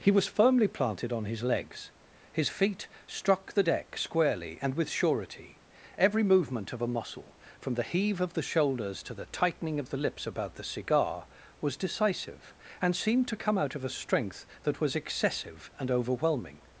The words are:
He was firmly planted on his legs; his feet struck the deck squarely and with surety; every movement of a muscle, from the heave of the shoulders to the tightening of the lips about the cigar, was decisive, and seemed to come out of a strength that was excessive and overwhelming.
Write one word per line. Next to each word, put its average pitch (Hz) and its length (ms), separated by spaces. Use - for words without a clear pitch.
He 202 100
was 196 160
firmly 247 400
planted 113 460
on 110 120
his 107 180
legs; 117 480
his 156 160
feet - 400
struck - 480
the 202 80
deck 156 340
squarely 104 640
and 135 140
with 147 160
surety; - 720
every 202 280
movement 151 500
of 113 80
a 117 60
muscle, 120 500
from 127 160
the 117 100
heave 196 340
of 180 140
the 165 80
shoulders 131 600
to - 100
the 98 140
tightening 160 520
of 131 120
the 139 100
lips - 240
about 104 300
the - 80
cigar, 98 640
was 143 180
decisive, - 800
and 180 140
seemed 247 320
to - 160
come 208 160
out 147 160
of 131 100
a 135 40
strength - 580
that - 180
was 147 140
excessive - 840
and 127 140
overwhelming. 123 720